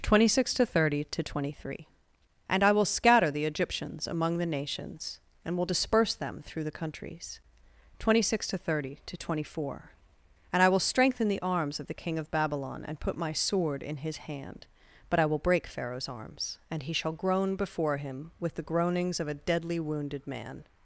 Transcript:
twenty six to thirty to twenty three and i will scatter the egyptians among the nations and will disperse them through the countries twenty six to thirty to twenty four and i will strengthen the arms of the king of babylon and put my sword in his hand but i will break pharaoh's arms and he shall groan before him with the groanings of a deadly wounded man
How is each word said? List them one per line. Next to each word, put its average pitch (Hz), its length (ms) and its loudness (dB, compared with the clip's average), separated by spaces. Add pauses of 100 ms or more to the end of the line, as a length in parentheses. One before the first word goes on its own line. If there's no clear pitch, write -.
twenty 220 340 6
six 254 200 2
to 247 100 4
thirty 151 400 2
to - 180 -4
twenty 147 340 -4
three - 300 -10 (640)
and 190 140 2
i 202 100 8
will 208 120 6
scatter 226 460 4
the 147 140 -2
egyptians 156 640 -4
among 170 320 0
the 170 80 0
nations - 720 -6 (260)
and 175 120 -2
will 175 100 0
disperse 220 480 2
them 147 280 -8
through - 220 -6
the 151 60 -4
countries - 680 -10 (580)
twenty 220 340 4
six - 160 -2
to 190 100 -4
thirty 147 480 -2
to - 100 -10
twenty 156 460 -4
four 139 300 -8 (600)
and 180 100 4
i 185 80 8
will 185 120 4
strengthen 254 480 2
the 202 120 0
arms 175 380 -2
of 143 80 -10
the 170 60 -6
king 165 240 -4
of 156 140 -6
babylon 143 540 -2
and 151 140 -8
put - 160 -2
my 160 160 -2
sword 156 520 0
in 151 140 -6
his 151 200 -6
hand - 480 -12 (440)
but 170 100 4
i 160 80 4
will 151 120 0
break 180 260 4
pharaoh's 123 440 -8
arms - 480 -10 (120)
and 151 140 -6
he 156 100 -6
shall 160 200 -2
groan 190 420 0
before 165 400 0
him 143 420 -8
with 165 180 -4
the 165 80 -6
groanings 175 560 0
of 147 100 -2
a 147 100 -6
deadly 170 400 0
wounded 147 460 -4
man 123 400 -8 (200)